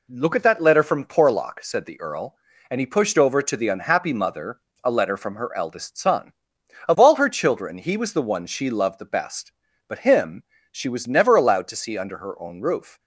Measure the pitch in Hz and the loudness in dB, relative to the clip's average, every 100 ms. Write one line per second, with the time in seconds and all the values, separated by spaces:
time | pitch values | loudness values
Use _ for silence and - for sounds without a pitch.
0 | _ 123 160 233 226 214 160 156 151 151 | _ -4 -2 2 0 4 6 6 4 -2
1 | - - 147 98 58 - - 107 85 76 | -2 2 4 2 -6 -12 -8 -8 -8 -12
2 | 80 76 107 _ _ _ _ 127 127 208 | -10 -8 -10 _ _ _ _ -8 -2 -2
3 | 208 160 135 139 139 113 113 95 87 175 | 2 4 4 4 -2 -4 -4 -4 0 0
4 | 175 117 92 80 85 120 _ _ 127 117 | 0 -2 -4 -4 -12 -14 _ _ -2 0
5 | 98 98 104 104 120 98 82 104 - - | 0 -2 -6 -8 -8 -6 -8 -8 -16 -4
6 | 196 160 - _ _ _ _ - - 170 | -2 -2 -6 _ _ _ _ -10 -2 6
7 | 269 285 277 - 156 110 87 90 151 208 | 8 8 0 0 0 0 -6 -8 -6 -6
8 | 233 165 113 92 87 - 135 107 98 - | -4 -4 -2 -4 -6 -8 -4 -2 -2 -4
9 | 98 92 - - - _ _ _ _ 107 | -6 -6 -6 -14 -16 _ _ _ _ -4
10 | 240 226 85 92 _ _ _ - 131 120 | 2 2 2 -12 _ _ _ -10 -6 -6
11 | 120 143 214 214 123 95 90 107 - 104 | 0 2 4 4 4 2 -2 -12 -8 -8
12 | 98 90 98 - 85 87 135 160 - _ | -8 -10 -12 -12 -14 -8 -4 -6 -8 _